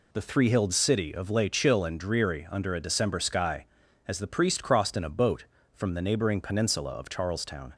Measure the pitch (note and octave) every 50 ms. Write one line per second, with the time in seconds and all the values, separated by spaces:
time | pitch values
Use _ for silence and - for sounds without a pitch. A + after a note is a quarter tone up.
0 | _ _ _ G#2+ - - - C#3 B2+ A2+ B2 A#2+ G#2 F#2+ F2+ - - - C3+ G2+
1 | E2+ D2 D2 E2 F#2 F#2 G#2 A2+ G#2+ F#2 - - - D3 B2 G2+ F2 E2 E2 D#2+
2 | F2 G2+ A2+ A#2 A2 F#2+ D#2+ D2 D2+ D#2+ F2+ G2+ F#2 F#2+ F2+ E2+ D#2+ E2+ - -
3 | A2+ G2+ F#2 F2 - - - F#2 F2 E2 D2+ C#2 - _ _ _ _ _ _ _
4 | _ - G2 F2+ G#2 - - - F3 F#3 E3+ - - - C3+ A2 G2 - - G#2+
5 | E2 D2+ D2 - B2 A2+ E2 - - _ _ _ _ _ _ _ G#2+ G2 F2 F2
6 | F2+ G2 G#2+ G#2+ A2+ A2 G#2 F#2+ - - G2+ G#2 A2+ G#2+ - D#2+ C#2+ C2+ B1 A#1
7 | - - - - F#2 F2+ E2+ D#2 - - - C#2 C2+ B1+ -